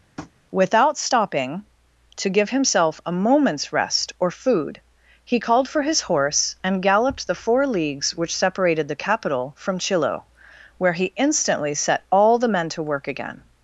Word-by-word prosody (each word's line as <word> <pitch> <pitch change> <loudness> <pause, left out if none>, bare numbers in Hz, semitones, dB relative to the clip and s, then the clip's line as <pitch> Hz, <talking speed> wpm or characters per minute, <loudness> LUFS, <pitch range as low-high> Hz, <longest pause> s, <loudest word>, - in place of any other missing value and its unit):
Without 225 +10 +3
stopping 180 - -1 0.5
to - - -2
give 210 +2 +1
himself 245 - +2
a 165 - -5
moment's 220 - +1
rest - - 0
or 180 -1 0
food, 255 +8 -2 0.4
he 240 - 0
called 235 +3 +2
for 305 0 -1
his 315 +1 +2
horse 140 +1 +1
and 185 0 -1
galloped 205 +8 +2
the 180 - -2
four 255 +5 +1
leagues 150 - -2
which 170 0 -3
separated 180 -5 0
the 150 - -7
capital 150 - -2
from 195 -2 -5
Chillo, 175 - -1 0.5
where 180 -1 +2
he 185 +1 -3
instantly 250 - +1
set - - 0
all 215 +5 +5
the 250 - +1
men 175 -6 0
to 160 - -6
work 145 -2 -5
again. 140 -3 -8
190 Hz, 160 wpm, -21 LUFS, 160-240 Hz, 0.5 s, all